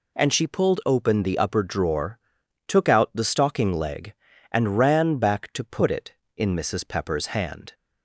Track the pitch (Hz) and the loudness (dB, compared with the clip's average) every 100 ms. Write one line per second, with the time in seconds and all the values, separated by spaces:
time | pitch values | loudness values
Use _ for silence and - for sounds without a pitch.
0 | _ - 143 - 160 - 190 185 - 131 | _ -2 0 2 -2 0 2 2 2 2
1 | 117 107 95 92 101 107 92 101 87 76 | 2 2 2 0 0 0 -2 0 0 0
2 | 82 113 _ _ _ _ - 196 185 110 | -4 -8 _ _ _ _ 0 0 4 2
3 | 110 110 110 - 143 - 104 85 78 71 | 2 0 -2 0 0 0 -2 -2 -4 -8
4 | 95 _ _ _ _ 117 110 101 135 156 | -14 _ _ _ _ -2 0 2 4 4
5 | 165 143 107 104 - - 117 - 90 - | 0 0 0 0 -6 -12 -10 -2 -2 -2
6 | - _ _ - 104 87 78 92 - 87 | -8 _ _ -4 -2 -2 -4 -6 -4 -6
7 | - 76 - 110 82 76 - _ _ _ | -4 -4 -4 -4 -6 -10 -18 _ _ _